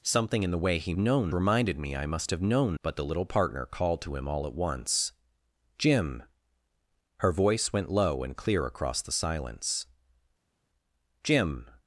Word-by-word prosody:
Something 115 -1 +2
in 95 -2 0
the 90 - 0
way 85 -1 +2
he 85 +2 -4
known 115 -2 +2
reminded 95 +2 +2
me 70 -2 -5
I 70 +2 -3
must 80 +2 -3
have 95 -2 -2
known 115 - +2
but - - -4
the 70 - -3
little 70 - -2
partner - - 0
called 85 -2 -1
to 70 - -8
him 70 0 -6
all 75 0 -3
at - - -9
once 80 -9 +1 0.6
"Jim!" 95 - +2 0.9
Her - - +3
voice 105 +3 +3
went 100 -2 -2
low 90 -10 +2
and 65 0 -8
clear - - 0
across - - -3
the - - -14
silence. 75 -9 -1 1.4
"Jim!" 70 -6 +2
85 Hz, 165 wpm, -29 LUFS, 75-100 Hz, 1.4 s, Her